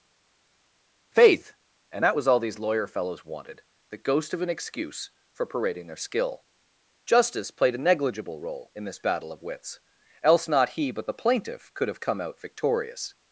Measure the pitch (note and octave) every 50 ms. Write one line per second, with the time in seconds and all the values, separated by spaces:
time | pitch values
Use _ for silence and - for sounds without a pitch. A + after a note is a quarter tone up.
0 | _ _ _ _ _ _ _ _ _ _ _ _ _ _ _ _ _ _ _ _
1 | _ _ _ A3 A#3+ G#3+ A#2+ E2+ - - - _ _ _ _ _ _ _ D#2 G2+
2 | D#3 F3+ - D3+ B2 C3 B2+ A#2+ A2+ A2 G2 G#2 A2 A2 A2 A2 G#2 F#2 _ G2+
3 | F2+ F#2 F2 D#2+ - D#2 D#2 D2 C#2 - D#2 - _ _ _ _ _ _ A2 G#2
4 | _ C3+ C3+ D3+ D3+ - - E3 F3 E3+ E3+ E3+ - - - C3 F#2 D2 - -
5 | - - _ _ _ _ _ - A#2 - - B2 A2+ F#2+ F2 F2+ E2+ E2+ D#2+ -
6 | - - - A#2 G2 D#2 - - _ _ _ _ _ _ _ _ _ _ _ _
7 | _ - A#3 A#3+ A#3 - - A2+ G2 - _ - C#3+ C3 A#2 B2 C#3 E3+ F#3 D3
8 | C#3+ C3 G#2 G#2+ F#2 F2 D#2+ D2+ E2 E2 D2+ C2+ B1 _ _ G#2+ G#2 G2+ F2+ -
9 | - G#2 F2+ E2 D#2+ D#2+ D#2+ - F2 F2 D2+ C2 - - - - _ _ _ _
10 | _ _ _ _ - D3+ E3+ E3+ - - D#3 C#3 B2+ - - - D3+ C3 A2 A2
11 | - - G#2 - - A#3 B3+ A3+ G3+ - C#2 - - - _ - C3+ G#2+ F#2+ -
12 | - - A2 G2 F2 D#2+ - _ - F2 _ - - C#3 B2 F#2+ D2 B1+ B1 -
13 | - - - _ _ _